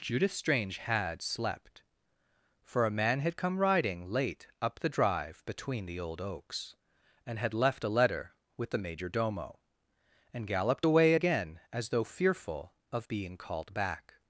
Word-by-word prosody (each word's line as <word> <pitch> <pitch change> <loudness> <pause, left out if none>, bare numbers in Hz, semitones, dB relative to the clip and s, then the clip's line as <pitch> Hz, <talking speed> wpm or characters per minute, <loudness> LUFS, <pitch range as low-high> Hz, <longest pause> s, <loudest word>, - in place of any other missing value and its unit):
Judith 125 +12 +2
Strange 120 - +1
had - - -1
slept, - - -4 0.8
for 120 -2 +2
a 110 - +1
man 110 +5 +3
had 170 +4 -1
come 180 +1 -1
riding 165 - +3
late 130 +4 -1
up - - -2
the - - +1
drive - - 0
between 125 -8 -5
the 85 0 -7
old 80 -1 -6
oaks, 95 0 -7 0.5
and 115 -1 -7
had 115 0 -1
left 130 +4 +2
a 110 - 0
letter 120 +4 +3 0.2
with 120 - -5
the - - 0
major 90 -1 -6
domo, 110 +1 -2 0.7
and 115 -3 -6
galloped 110 - +2
away 160 0 +8
again 155 - +2
as 115 -1 -3
though 120 -2 +2
fearful 185 - -1 0.2
of 120 -1 -4
being 95 -5 -5
called 80 - -7
back. - - -4
115 Hz, 160 wpm, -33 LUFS, 100-140 Hz, 0.8 s, away